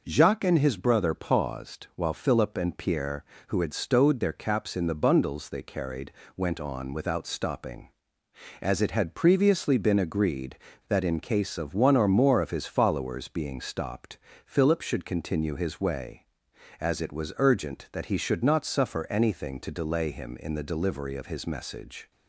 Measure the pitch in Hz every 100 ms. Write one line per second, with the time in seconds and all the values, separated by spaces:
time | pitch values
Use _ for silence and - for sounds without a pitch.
0 | - 85 170 214 190 165 143 98 120 117
1 | 90 - - 123 65 55 - - - -
2 | 85 76 - 117 107 - 90 - - 80
3 | 69 73 _ - - 98 82 - - 123
4 | 147 131 92 - - 107 - 90 85 78
5 | 123 165 85 73 - 69 - 78 67 65
6 | 69 - - - 90 82 73 65 65 73
7 | 85 85 - - 85 73 69 58 - _
8 | _ _ _ _ - - 95 98 104 113
9 | 85 - 170 185 202 185 - 127 101 101
10 | 87 98 101 67 65 - - - _ 101
11 | 90 82 - 104 98 - 73 90 131 135
12 | 101 98 139 117 80 80 - - 110 76
13 | 64 64 - 85 71 65 - - 67 62
14 | - - - - _ - 135 165 - 104
15 | - 87 - 85 78 73 85 - 95 71
16 | 60 55 _ _ _ _ - - 82 82
17 | 82 76 78 - 139 120 73 67 - 90
18 | - 95 - 98 123 156 - - 123 82
19 | - 107 113 95 71 67 - 76 78 82
20 | 80 69 60 64 80 76 73 80 95 71
21 | 69 67 - 76 - 69 - 57 55 -
22 | - _